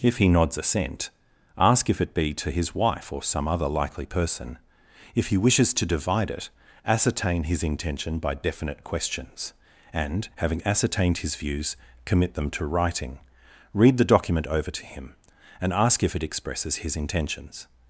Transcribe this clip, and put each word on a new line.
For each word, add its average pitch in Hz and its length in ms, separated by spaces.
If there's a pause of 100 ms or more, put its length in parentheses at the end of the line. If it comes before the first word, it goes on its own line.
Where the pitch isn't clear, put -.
If 120 160
he 98 100
nods 82 300
assent, - 540 (460)
ask 117 320
if 95 120
it - 140
be 78 180
to - 160
his 85 240
wife 101 400
or 71 80
some 76 260
other 82 200
likely 73 400
person. 64 500 (560)
If - 140
he 202 100
wishes 123 380
to - 100
divide 87 460
it, - 180 (360)
ascertain 104 580
his 80 180
intention 78 560
by 78 160
definite 73 500
questions, - 680 (400)
and, 80 420
having 85 300
ascertained 98 520
his - 180
views, 73 420 (260)
commit 90 300
them 73 160
to - 160
writing, 80 540 (520)
read 123 240
the 120 80
document 87 440
over 76 220
to - 160
him, 67 280 (480)
and 92 100
ask 107 320
if 87 100
it 80 100
expresses - 520
his - 200
intentions. 76 720 (220)